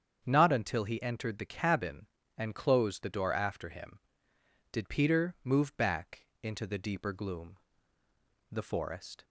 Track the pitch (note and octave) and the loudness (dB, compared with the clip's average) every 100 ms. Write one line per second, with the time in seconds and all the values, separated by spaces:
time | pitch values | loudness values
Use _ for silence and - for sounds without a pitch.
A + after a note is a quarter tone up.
0 | _ _ - C#3 E3+ B2+ - A#2+ G2+ A2+ | _ _ 2 6 6 4 2 -2 0 -2
1 | B2 A#2+ A#2+ G#2 - - E3 D#3 F2+ C#2+ | -4 -4 -6 -6 -8 -2 2 2 0 -8
2 | - _ _ - A2+ - - B2+ G#2+ - | -18 _ _ -6 -6 -2 4 4 4 -2
3 | G2+ G2+ F#2 D2 G2+ - E2+ F2+ - - | -6 -2 0 0 -2 -4 -12 -10 -14 -16
4 | _ _ _ _ _ _ _ - G2+ - | _ _ _ _ _ _ _ -6 -4 2
5 | D3 E3 F3 - B2 C#3 D3 - A2 E2 | 4 4 0 -4 2 2 2 0 0 0
6 | - - _ _ A2 G#2+ G2+ G2 G#2 G2 | -6 -20 _ _ -8 -6 -4 -4 -2 -2
7 | G#2 F#2+ G2+ E2+ E2+ F#2 _ _ _ _ | -4 -4 -6 -6 -10 -18 _ _ _ _
8 | _ _ _ _ _ A2 - F#2 D#2+ F2+ | _ _ _ _ _ -6 -2 -2 -2 -6
9 | - - _ | -10 -16 _